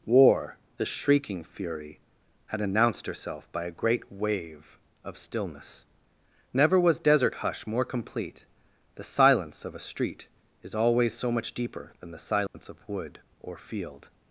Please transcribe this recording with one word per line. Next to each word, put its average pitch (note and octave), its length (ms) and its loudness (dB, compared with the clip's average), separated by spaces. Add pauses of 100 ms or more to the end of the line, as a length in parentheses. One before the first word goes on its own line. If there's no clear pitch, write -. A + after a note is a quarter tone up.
War, A2 500 6 (200)
the A2 80 -2
shrieking G#2+ 580 0
fury, D#2+ 580 -8 (460)
had G#2 140 -4
announced G#2+ 440 2
herself E2+ 460 -8
by E2+ 140 -4
a E2+ 160 -8
great A#2 280 0
wave F#2+ 680 -6 (240)
of F#2+ 140 -10
stillness. - 720 -8 (680)
Never D3+ 260 4
was F3 220 2
desert C#3+ 340 4
hush - 320 -4
more A2+ 160 0
complete: A#2 640 -6 (500)
the - 80 -12
silence A#2 600 4
of E2 100 -8
a E2+ 40 -12
street - 500 -6 (340)
is G2 100 -10
always A#2 400 2
so A#2+ 200 -2
much - 240 -4
deeper A2 440 -6
than E2+ 120 -12
the E2 80 -12
silence G2+ 500 -2
of - 180 -16
wood E2+ 340 -6 (200)
or F2 160 -10
field. E2 540 -8 (200)